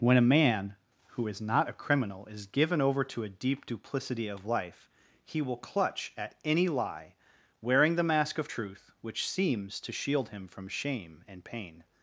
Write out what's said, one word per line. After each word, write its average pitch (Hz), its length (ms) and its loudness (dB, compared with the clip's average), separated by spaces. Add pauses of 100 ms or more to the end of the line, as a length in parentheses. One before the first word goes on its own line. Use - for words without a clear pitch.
When 123 160 8
a 123 40 8
man 120 520 4 (360)
who 117 180 -4
is 104 120 -6
not 113 300 0
a - 40 -10
criminal 104 520 -2
is 104 220 -12
given 160 340 2
over 135 220 2
to 127 180 -6
a 107 80 -4
deep 127 380 -4
duplicity 120 600 -4
of 101 200 -8
life, 98 400 -4 (360)
he 156 200 -4
will 127 140 -4
clutch - 600 -2
at 107 160 -8 (100)
any 160 240 2
lie, 92 460 -4 (480)
wearing 143 360 4
the 175 60 2
mask 156 360 2
of 147 100 -6
truth, - 540 -8
which - 280 -6
seems 117 520 0
to - 100 -10
shield 139 380 -2
him 98 180 -10
from 95 220 -12
shame 90 580 -6
and 92 160 -16
pain. 85 400 -12 (200)